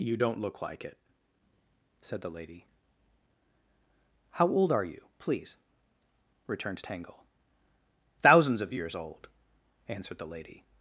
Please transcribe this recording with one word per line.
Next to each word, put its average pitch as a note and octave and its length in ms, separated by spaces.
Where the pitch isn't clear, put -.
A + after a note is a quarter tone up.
"You A#2 160
don't A2+ 240
look G#2 220
like D#2 240
it," - 120
said - 220
the F2+ 100
lady. E2 360
"How - 180
old F#3+ 240
are G#2+ 140
you, D#2 320
please?" - 400
returned F#2+ 380
Tangle. - 420
"Thousands C#3+ 400
of G2 140
years E2 200
old," D#2+ 340
answered F#2+ 300
the E2 80
lady. D#2+ 400